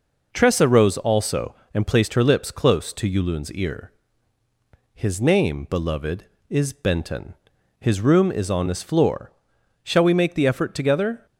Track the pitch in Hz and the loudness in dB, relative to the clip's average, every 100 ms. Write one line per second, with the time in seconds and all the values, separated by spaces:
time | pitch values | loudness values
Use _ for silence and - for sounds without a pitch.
0 | _ _ _ - 247 - 143 120 104 - | _ _ _ 2 2 4 6 6 6 2
1 | 117 107 - 76 57 _ _ 107 104 120 | 0 0 0 -4 -6 _ _ -4 0 0
2 | 107 123 123 127 - - 143 85 - - | 2 2 2 2 -2 0 2 2 -2 -6
3 | 104 95 87 80 73 90 90 - - _ | -2 -2 -2 -4 -6 -6 -6 -6 -14 _
4 | _ _ _ _ _ _ _ _ _ - | _ _ _ _ _ _ _ _ _ -6
5 | 107 92 127 196 117 73 71 90 82 78 | -6 0 0 2 0 -4 -4 -4 -2 -4
6 | 76 92 _ _ _ 143 139 - 101 82 | -6 -8 _ _ _ -4 -4 -4 -2 -2
7 | - 62 - - _ _ _ _ 120 98 | -4 -10 -12 -20 _ _ _ _ -2 0
8 | 117 175 190 107 95 90 92 90 - 160 | 2 2 2 -2 -2 -2 -2 -4 -4 0
9 | 113 - - _ _ _ _ _ - 170 | 0 -2 -14 _ _ _ _ _ -2 2
10 | 170 175 175 170 135 131 165 - 139 147 | 4 2 0 0 0 0 -4 -2 0 0
11 | 208 233 _ | -2 -6 _